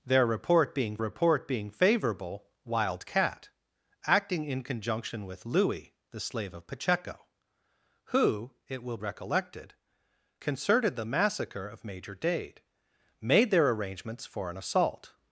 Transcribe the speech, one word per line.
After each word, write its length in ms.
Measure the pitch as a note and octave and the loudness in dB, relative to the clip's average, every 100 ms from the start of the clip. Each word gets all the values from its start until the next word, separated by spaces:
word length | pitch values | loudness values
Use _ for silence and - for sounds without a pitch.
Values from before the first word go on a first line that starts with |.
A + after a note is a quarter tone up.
Their 200 | B2 C3 | 4 4
report 480 | A#2 A2 - F3 C3+ | 4 0 4 4 4
being 240 | - A2+ G#2+ | 0 -2 -2
report 500 | A2 - E3+ D3 - | -4 2 2 2 0
being 240 | A#2+ G#2 | -4 -4
favorable, 800 | - F#3+ A#3 B2 G2 F2 G2 _ _ | 2 4 4 0 -2 -8 -10 _ _
"Wild 420 | A2+ A#2 G2+ F2+ - | -4 0 0 -2 -2
Cat," 440 | F#3+ E3 - - _ _ _ _ _ - | 0 0 -4 -20 _ _ _ _ _ 0
acting 380 | F#3+ G3+ F3 D3+ | 0 2 -4 -2
in 180 | C3 | -4
conjunction 640 | A#2+ A#2+ G#2+ A2+ - A2+ G2 | -4 -4 -2 -4 -4 -8 -8
with 200 | F#2 A#2 | -10 -2
Louis, 480 | D#3 F#3 F2+ - _ _ | 0 0 -2 -8 _ _
the 100 | A2 | -10
slave 340 | - A#2 G2 | -6 -6 -6
of 120 | F2+ - | -10 -12
Pacheco, 600 | - - F3 - - _ _ _ _ _ _ _ _ - | -4 0 0 -2 -14 _ _ _ _ _ _ _ _ -2
who, 460 | C4 G#3+ G#2+ A#2+ _ _ | 2 2 2 -6 _ _
it 140 | C3 | -8
will 160 | B2 A2+ | -6 -4
recollected, 760 | G#2 - G2+ E3 F#3 E2+ D2+ - _ _ _ _ _ _ | -6 -6 -2 -2 -2 -16 -16 -20 _ _ _ _ _ _
concerted 560 | - C3+ - G#3+ G3 A#2+ | -6 -4 2 2 2 -2
the 100 | A2 | -4
massacre 640 | C#3+ G3+ - A#2+ G#2 G2+ | 0 0 -2 -6 -6 -10
of 160 | G2+ | -10
Major 300 | G#2+ F#2 F2+ | -10 -10 -10
Dade, 480 | G2 E3 E3 E2 - _ _ _ _ _ _ | -4 -2 -2 -6 -14 _ _ _ _ _ _
made 300 | A2 E3 A#3+ | 4 4 6
their 200 | F#3 C#3+ | 4 4
arrangements 560 | A2 G2 F#2+ A2 A#2 - | 2 -2 -6 -8 -10 -8
for 240 | A2 F2+ | -6 -6
an 80 | F2+ | -6
assault. 560 | - F#3 E3+ - - _ _ | -2 2 2 -2 -20 _ _